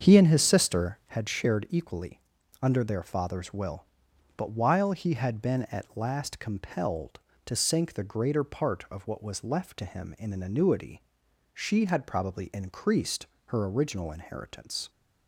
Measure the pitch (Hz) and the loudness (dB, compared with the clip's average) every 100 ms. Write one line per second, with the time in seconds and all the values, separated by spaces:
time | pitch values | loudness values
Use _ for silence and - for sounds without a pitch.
0 | - 202 170 156 - 190 - 90 87 - | 12 10 10 8 6 4 4 0 -2 -6
1 | _ 113 110 - 123 107 98 170 - 87 | _ -6 -4 -2 0 0 0 -4 -2 -8
2 | 90 - _ _ _ - 131 127 110 98 | -8 -14 _ _ _ -2 2 2 0 -4
3 | - 95 90 95 87 98 95 80 _ _ | -2 -4 -2 -4 -6 -6 -6 -6 _ _
4 | _ _ _ - 104 110 120 175 202 180 | _ _ _ -8 -6 2 4 4 2 -2
5 | 175 123 123 110 120 131 117 101 - - | -2 0 -2 -2 -2 -2 -2 -8 -8 -6
6 | 117 139 135 - - 101 - - 175 82 | -4 -4 -8 -10 -8 -8 -8 -4 -4 -4
7 | 65 - _ _ - 120 - 165 170 - | -8 -16 _ _ -6 -2 0 0 0 -4
8 | 101 110 123 151 139 - 147 92 - 98 | -6 -2 0 0 -2 -2 -2 -2 -8 -10
9 | - 107 107 95 113 160 185 - 98 - | -8 -8 -8 -8 -4 -4 -4 -10 -10 -8
10 | 87 76 110 95 92 117 185 135 71 - | -10 -8 -6 -6 -4 0 2 2 -4 -16
11 | _ _ _ _ _ - - 208 208 165 | _ _ _ _ _ -10 0 2 2 0
12 | - 95 95 95 95 101 95 - - 214 | 0 -2 -2 -6 -8 -8 -10 -4 0 2
13 | - - - _ _ 117 101 110 147 98 | 0 -6 -10 _ _ -2 0 0 -2 -2
14 | 82 78 - - - - - - - _ | -6 -8 -10 -12 -12 -16 -10 -10 -10 _
15 | _ _ | _ _